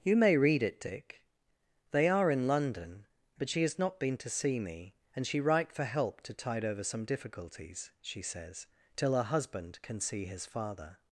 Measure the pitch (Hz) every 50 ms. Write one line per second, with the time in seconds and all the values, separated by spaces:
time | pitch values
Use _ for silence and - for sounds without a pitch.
0 | _ 185 208 233 226 208 170 139 135 147 156 135 117 98 - _ - 90 92 -
1 | - _ - - _ _ _ _ _ _ _ _ _ _ _ _ _ _ - 143
2 | 156 175 185 196 196 165 143 131 127 127 143 147 147 135 107 90 85 85 87 101
3 | 104 _ _ _ _ _ _ - 139 - - 170 165 151 - - 185 185 185 -
4 | 139 135 131 117 - 123 - - - 143 131 120 104 87 82 82 87 98 _ _
5 | _ _ _ 131 131 - - 147 139 151 156 165 165 - - - 143 113 113 151
6 | 131 101 - - - - 110 - - 127 117 113 110 107 104 101 98 - - 113
7 | 110 - 139 - - 110 - - 87 82 - - 78 - 90 - - - _ _
8 | - - - 101 90 - - 87 82 82 82 - - _ _ _ _ _ _ -
9 | 147 135 131 127 117 104 151 160 135 - - 98 85 85 87 - - - 113 104
10 | - - 117 101 95 92 95 87 - - - 117 110 104 101 85 78 78 92 _
11 | _ _ _ _